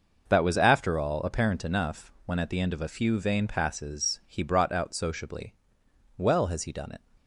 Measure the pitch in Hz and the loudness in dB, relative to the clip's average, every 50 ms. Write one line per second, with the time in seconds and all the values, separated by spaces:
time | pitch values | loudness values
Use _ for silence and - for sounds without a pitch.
0 | _ _ _ _ _ - 101 90 82 90 85 80 80 117 139 - - 92 82 80 | _ _ _ _ _ 2 4 4 4 4 4 6 6 6 6 6 4 -2 0 0
1 | 73 73 76 76 78 90 - - 113 107 95 - - 90 87 101 87 76 80 - | 0 -2 -2 -4 -4 -4 0 0 0 0 0 -2 -2 -2 -2 0 -2 -2 -6 -10
2 | - - - - - - 90 85 85 - 92 90 92 90 85 76 80 78 - - | -16 -20 -20 -14 -6 -4 -2 -2 -2 -2 0 0 0 0 0 -2 -6 -6 -4 -2
3 | 117 113 113 104 90 104 101 104 104 104 - 98 80 76 - - 73 73 73 73 | 0 0 0 2 0 0 2 2 0 0 0 0 0 0 -2 -6 -10 -8 -6 -4
4 | - - - - _ _ - - 85 76 90 92 87 - - 90 82 - - - | -4 -4 -4 -6 _ _ -6 -6 -2 2 4 4 4 2 0 -2 -4 -4 -4 -4
5 | - 82 82 - - 76 - - - - _ _ _ _ _ _ _ _ _ _ | -4 -4 -4 -6 -10 -10 -10 -10 -12 -12 _ _ _ _ _ _ _ _ _ _
6 | _ _ _ - 90 107 156 175 120 82 82 78 - - 71 73 71 - - - | _ _ _ 0 2 2 4 4 2 0 -2 -4 -4 -8 -8 -10 -10 -10 -12 -16
7 | _ _ _ _ _ | _ _ _ _ _